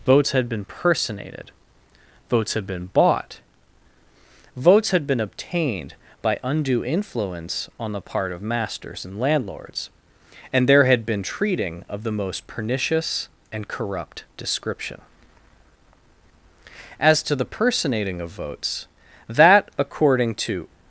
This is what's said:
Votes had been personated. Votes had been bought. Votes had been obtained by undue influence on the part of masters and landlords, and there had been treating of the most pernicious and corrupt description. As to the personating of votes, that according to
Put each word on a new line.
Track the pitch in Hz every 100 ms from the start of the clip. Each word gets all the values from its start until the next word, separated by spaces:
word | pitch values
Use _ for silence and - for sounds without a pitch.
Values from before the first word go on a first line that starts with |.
Votes | - 139 139
had | 131 120
been | 110
personated. | 98 - 175 165 - 101 - - - _ _ _ _ _ _ _ _
Votes | 120 107
had | 110
been | 98 90 92
bought. | - 175 127 - - _ _ _ _ _ _ _ _ _ - - 127
Votes | 143 202 208
had | 180
been | 143 127
obtained | 107 - - 175 151 98 69 - - -
by | 110 -
undue | 127 156 139 123
influence | 110 170 202 120 101 87 85 - - -
on | 110
the | 104
part | - 107 95
of | 90
masters | 107 117 107 - - -
and | 92 98
landlords, | 135 151 104 78 - - - _ _ _ _ - -
and | 131 127
there | 143
had | 131 123
been | 113 104
treating | 95 - 208 156 92 85 -
of | 101
the | 110
most | 107 95 - -
pernicious | - 110 131 - 160 - - - _ _
and | 110 104
corrupt | - 104 92 - - - -
description. | - - 110 - - - - _ - _ _ _ _ _ _ _ _ _ _ _ _ _ - - - -
As | 156 156
to | -
the | 139
personating | 131 - 240 - 147 113 98 87
of | 85
votes, | 95 76 69 - - - _ _ - -
that | 117 165 202 - -
according | 139 - 147 127 120
to | 107 - 92 - _ _